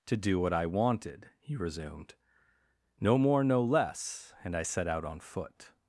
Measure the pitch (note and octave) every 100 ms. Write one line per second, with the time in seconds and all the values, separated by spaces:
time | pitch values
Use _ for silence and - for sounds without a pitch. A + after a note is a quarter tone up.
0 | - A#2 G2 F#2 F2+ E2+ E2+ F#2+ A#2+ A2
1 | E2+ C#2 - _ - C#3+ G#2+ E2 D#2 D#2
2 | F2+ - _ _ _ _ _ _ _ _
3 | G2+ C3 C3+ C#3+ C3+ B2+ A#2+ D3+ F2+ -
4 | - - - - - E2+ E2 - E2+ D#2+
5 | D#2+ D#2+ - - E2 _ - _